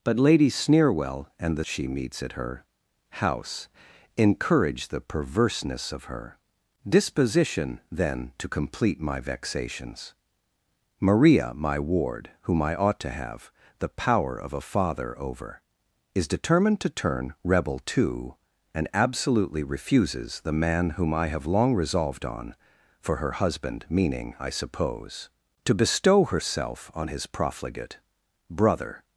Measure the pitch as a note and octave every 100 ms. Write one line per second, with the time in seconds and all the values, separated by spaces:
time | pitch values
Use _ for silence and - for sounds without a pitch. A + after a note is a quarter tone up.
0 | A#2 A2+ C#3 D#3+ C#3+ - - D#3 D3+ E2
1 | C2+ C2+ C#2 _ E2+ D#2 D#2 - C2 C2+
2 | B1+ - B1+ - B1 B1+ _ _ _ _
3 | _ - F#2+ B1 - - - _ - -
4 | _ - G#2+ G2 - D#3+ D#2+ B1 - C#2+
5 | - D#2+ C#2 E2 A#2 - C#2 B1 - C2+
6 | - A#1+ A1+ - _ _ _ _ G#2 F#3
7 | - - B2 C#3+ D#3+ - C#2 A#1+ _ D#2+
8 | E2 B1+ B1 - - - D2 - A2+ D2+
9 | D2+ C2+ C2 B1 - C#2 B1 - B1 A1+
10 | - _ _ _ _ _ _ _ _ _
11 | G2 G#2+ D#3+ A#2+ A#1+ A#1+ D2+ D2 D2 F2+
12 | C2+ A#1 - _ - E2+ D2+ E2+ G2+ -
13 | C#2 A#1+ A#1 A1+ - _ _ _ F2 -
14 | - A2+ C2+ A#1 C#2 C#2+ - G#2 F#2 C2+
15 | A#1+ A#1 C2+ B1 A1+ - _ _ _ _
16 | _ G2 E2 F2 - E3+ G#3 G#3 E3 -
17 | F2 B1+ C2 - F2 F2+ D2 C2 - -
18 | F2+ A#1+ B1 - _ _ _ D#2+ D#2+ G2+
19 | B2 B2+ - A2+ F#2 D#2 C#2 C#2 - C3+
20 | D#2+ B1+ A1+ - D#2+ D#2 E2 E2+ F2 D#2+
21 | E2 D#2+ E2 D#2 D2+ G2 B2+ A2+ D#2 F2+
22 | D2+ C2 B1+ A1+ A#1 - _ _ _ _
23 | - D2+ D2 - F#2 D#2 C2 A#1 - E2+
24 | F2 B1+ A#1+ - C2+ - - - D#2 A1+
25 | G#1+ - - _ _ _ - G2 A2+ -
26 | F#3 G3+ E3+ E2 - - A#1+ A#1 - D#2+
27 | D#2 D2 - - D2 - B1 A#1 A#1 -
28 | _ _ _ _ _ F2+ G#2+ E2+ A1 G#1
29 | _